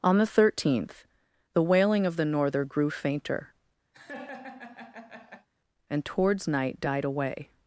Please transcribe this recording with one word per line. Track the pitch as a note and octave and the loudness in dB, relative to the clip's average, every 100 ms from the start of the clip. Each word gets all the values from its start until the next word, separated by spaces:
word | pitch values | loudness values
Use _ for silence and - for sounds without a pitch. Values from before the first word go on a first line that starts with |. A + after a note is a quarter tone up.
On | F#3 G3 | 4 4
the | |
thirteenth | A3 - G#3+ - D#3 A#2+ D#2 - _ _ _ _ _ | 4 4 4 4 0 0 -2 -14 _ _ _ _ _
the | F3 | 0
wailing | E3 F#3 G3+ G#3 F#3 | 4 4 4 2 0
of | |
the | E3+ | 0
norther | D3+ D3+ C#3+ C#3+ | -2 0 0 0
grew | C#3 D3 D3 | -2 0 0
fainter, | - C#3+ C#3+ - - - _ _ _ _ - - C4 B3+ B3 C4 B3 A#3 - A#3 A3+ A3+ - - - _ _ _ _ _ | -2 -4 -4 -4 -6 -6 _ _ _ _ -20 -18 -16 -14 -16 -16 -18 -18 -18 -20 -20 -20 -20 -20 -20 _ _ _ _ _
and | D3 - | -4 -2
towards | - F#3+ G3+ - | 0 2 2 0
night | C#3+ C3 - | 0 -2 -2
died | C#3+ C#3 | -2 -2
away. | C#3 C#3 C3+ - C#3+ _ | -2 -2 -4 -6 -14 _